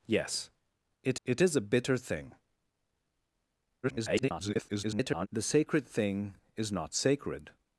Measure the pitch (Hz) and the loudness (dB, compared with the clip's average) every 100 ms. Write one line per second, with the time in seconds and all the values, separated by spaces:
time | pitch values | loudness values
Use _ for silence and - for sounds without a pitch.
0 | - 104 71 - - _ _ _ _ _ | 2 0 2 -6 -8 _ _ _ _ _
1 | 131 127 - 123 180 147 101 123 127 127 | -4 -2 -2 4 4 4 2 2 2 -2
2 | - 80 67 - _ _ _ _ _ _ | 0 -6 -6 -18 _ _ _ _ _ _
3 | _ _ _ _ _ _ _ _ 135 - | _ _ _ _ _ _ _ _ -2 -2
4 | 113 104 135 82 101 107 - 101 104 107 | 0 2 2 -2 -2 -4 -2 -4 0 0
5 | 127 - 95 110 - 151 151 165 123 - | 0 -2 -2 -4 2 2 2 0 0 0
6 | 104 98 101 - _ - 107 98 76 - | 0 0 -4 -10 _ -6 -2 -2 -2 0
7 | 131 139 - 67 - _ _ | 2 2 -2 -8 -10 _ _